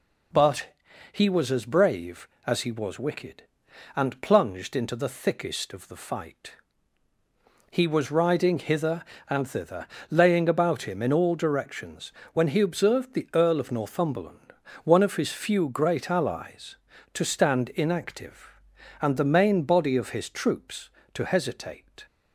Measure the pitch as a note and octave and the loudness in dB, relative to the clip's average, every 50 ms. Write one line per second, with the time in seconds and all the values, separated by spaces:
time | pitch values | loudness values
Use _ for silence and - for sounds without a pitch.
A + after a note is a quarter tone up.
0 | _ _ _ _ _ _ - D3+ D3 D3+ C3 - - - _ _ _ _ - - | _ _ _ _ _ _ 4 6 6 6 4 -2 -10 -14 _ _ _ _ -20 -20
1 | - - _ - G#3 G3+ F#3 F3 C#3 A#2+ C3+ B2 G#2+ A#2+ B2 E3+ G3+ F3+ A2+ F2 | -20 -16 _ 2 2 4 4 2 2 2 -2 -2 -2 0 4 4 4 4 2 -4
2 | F2 F2 E2+ - - _ _ _ _ - B2 - - B2 A2+ A2+ G#2+ F#2+ F2 - | -8 -12 -14 -16 -20 _ _ _ _ -4 -4 -2 -4 -6 -6 -6 -8 -8 -6 -6
3 | A#2+ D3 - - - - - - - _ _ _ _ _ - - - - - C3+ | -8 -8 -8 -8 -16 -16 -18 -20 -20 _ _ _ _ _ -20 -20 -20 -10 -4 -2
4 | C3+ B2+ B2 - - - G3+ G#3 D#3 G#2 F#2 F#2 F#2+ - - C3+ A#2 A2+ B2+ A#2 | -2 -2 -4 -8 2 4 6 6 6 2 -6 -10 -12 -6 -6 -6 -4 -4 -6 -6
5 | C#3 B2+ - - - G3+ - - - F2 - - - _ - F#2+ - - F#2 - | -6 -8 -8 -2 -4 -4 -4 -2 -10 -8 -8 -8 -8 _ -12 -18 -16 -18 -18 -18
6 | - - C#3 G#2+ E2+ D#2+ _ _ - - - _ _ _ _ _ _ _ _ _ | -10 -8 -8 -8 -8 -12 _ _ -20 -20 -20 _ _ _ _ _ _ _ _ _
7 | _ _ _ _ _ _ _ _ _ _ _ _ _ _ - - F3 D#3+ D3+ D#3 | _ _ _ _ _ _ _ _ _ _ _ _ _ _ 0 0 0 2 2 0
8 | C3+ - C#3+ E3 E3+ F3 F3 E3+ F3+ F3+ F3+ C#3+ - - D#3 D3+ D#3 D#3+ E3 E3+ | 0 2 2 2 4 4 2 4 2 2 0 0 0 -2 0 0 0 -2 -4 -4
9 | - - - - - - C#3+ C#3 C3+ B2+ - G#2 E2 - F#2+ E2+ - _ - - | -8 -16 -20 -20 -8 -4 -2 -2 -2 -2 -6 -8 -8 -8 -12 -12 -12 _ -18 -20
10 | - _ D3+ D#3+ F3 F3+ E3+ E3+ E3 E3 E3+ F3 F3 F3 D#3 - - - F#2+ G2 | -10 _ 2 4 6 6 4 4 2 2 2 2 0 0 0 -4 -6 -10 -6 -2
11 | A2+ B2+ C#3+ E3 F3+ F3 E3+ D#3+ E3+ D#3 D3 C3+ - - - - - E2+ D#2 D#2 | 0 2 2 2 2 0 0 0 0 0 0 -2 -4 -6 -14 -14 -14 -14 -16 -18
12 | - - _ - - - _ D#3+ E3 D#3 C#3 G#3 G#3 F3+ - - G3 G#3 A#3+ C4 | -20 -20 _ -20 -20 -4 _ 0 0 2 2 2 0 0 0 2 2 2 2 2
13 | B3+ - - E3 - _ - E3 E3+ E3+ E3 D3 B2+ - B2 A#2 G#2+ - - - | -2 -4 -6 -6 -6 _ 2 2 4 4 2 0 -2 -4 -4 -6 -6 -6 -2 -2
14 | F3 D#3 B2 G#2 E2 D#2 - - _ - - _ _ - - - _ D#3 E3 F#3 | -2 -2 -2 -6 -8 -12 -18 -20 _ -20 -20 _ _ -20 -20 -8 _ 6 6 6
15 | G3+ F#3+ - - D3+ - - - - - G#3 G3+ E3+ C#3 A#2+ - D3+ E3+ F3 C#3 | 6 4 0 -4 -4 -4 -6 -8 -4 0 0 0 0 0 0 0 0 2 0 -2
16 | - - F3 F3+ D3+ G#2+ E2+ D#2 D2 - - - - - - _ _ _ - - | -2 0 0 0 0 0 -2 -6 -10 -16 -18 -20 -20 -20 -20 _ _ _ -20 -20
17 | - _ _ - E3+ - - - F3+ D3+ C3 B2+ B2 - - - D3+ D#3 F3 E3+ | -20 _ _ -6 -4 -4 2 2 2 2 4 0 0 -2 -2 -2 -2 0 -2 -2
18 | - - - - - - - - - - _ _ _ _ _ _ - - - - | -4 -10 -14 -14 -16 -16 -16 -20 -20 -20 _ _ _ _ _ _ -20 -20 -8 -2
19 | - C#3+ C3+ C#3 D3 C#3 D3+ F3 G3 G#3+ G3+ F3+ D3 B2+ F3 F3+ D3+ C#3+ C3 B2+ | 0 0 2 2 2 4 4 4 4 4 2 0 2 2 2 2 4 2 0 0
20 | G#2+ - - A2 - - _ - - A#3 - - _ - - - - - _ _ | -2 -2 -6 -8 -8 -8 _ -4 -2 -2 -2 -2 _ -16 -16 -16 -16 -20 _ _
21 | _ _ _ - B2 - - F3+ - C3 - - - F#2 D2 - _ _ _ - | _ _ _ -8 -4 0 0 -2 -2 -2 -10 -10 -14 -14 -14 -16 _ _ _ -20
22 | - _ _ _ _ _ | -20 _ _ _ _ _